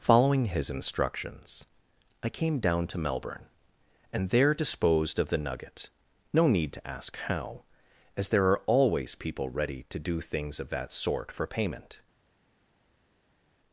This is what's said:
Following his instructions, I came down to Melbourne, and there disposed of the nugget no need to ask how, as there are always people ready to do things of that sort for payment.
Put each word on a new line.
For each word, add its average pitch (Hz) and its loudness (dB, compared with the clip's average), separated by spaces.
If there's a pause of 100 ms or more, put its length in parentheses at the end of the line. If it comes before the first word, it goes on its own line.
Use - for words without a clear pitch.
Following 131 6
his 87 -2
instructions, - -4 (560)
I 117 -2
came 160 -2
down 87 2
to - -6
Melbourne, 69 -4 (680)
and 95 -2
there 139 4
disposed 82 2
of 78 0
the 85 0
nugget 67 -8 (420)
no 165 4
need 85 2
to - -12
ask - -8
how, 107 -6 (520)
as 101 -2
there 101 4
are 95 4
always 107 2
people 69 -6
ready 69 -4
to 90 -6
do 82 -2
things 73 -4
of 73 -6
that 65 -6
sort 67 -2
for - -4
payment. - -6 (1700)